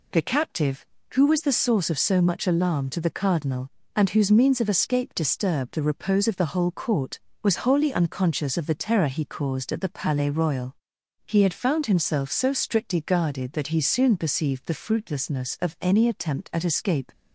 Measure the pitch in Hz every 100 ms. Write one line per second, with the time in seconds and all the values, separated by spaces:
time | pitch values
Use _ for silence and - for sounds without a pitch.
0 | _ 170 - 262 320 - 143 135 _ -
1 | _ - 285 302 294 254 - 220 - 151
2 | - 185 175 170 190 170 180 151 135 165
3 | 160 - 196 170 139 127 127 - - -
4 | 196 220 196 214 269 262 208 196 - 254
5 | 240 - 156 - 190 151 127 - 147 147
6 | - 196 214 196 160 185 175 - - 175
7 | 131 - - - 208 - 240 285 294 -
8 | 170 - 180 - 143 170 156 151 - 226
9 | 147 135 151 - 139 131 - - 160 -
10 | - 147 143 147 160 131 127 - _ _
11 | _ _ - 208 196 - 247 311 294 180
12 | - 147 139 - 262 277 - 226 - 170
13 | - 180 160 131 127 151 147 160 - -
14 | 262 202 151 - 147 135 - 156 - 220
15 | - 143 - 135 127 - 175 - 180 202
16 | 233 - 165 135 - 170 170 - - 151
17 | - _ _